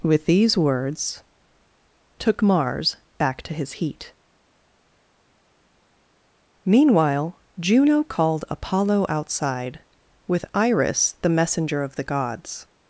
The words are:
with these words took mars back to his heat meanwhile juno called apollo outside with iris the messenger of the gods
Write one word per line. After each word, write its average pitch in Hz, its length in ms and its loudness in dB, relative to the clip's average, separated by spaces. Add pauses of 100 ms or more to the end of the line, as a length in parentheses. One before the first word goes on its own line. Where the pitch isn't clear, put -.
with 156 220 2
these 202 320 2
words 139 640 -2 (920)
took - 260 0
mars 151 540 0 (220)
back 135 240 -2
to - 120 -12
his 147 200 -6
heat - 400 -8 (2500)
meanwhile 175 760 4 (180)
juno 277 460 2
called 160 460 -2
apollo 202 580 0
outside 135 720 -6 (480)
with 175 160 -2 (100)
iris 208 680 0
the 170 80 2
messenger 160 520 0
of 139 140 -8
the 143 80 -6
gods 135 600 -6 (240)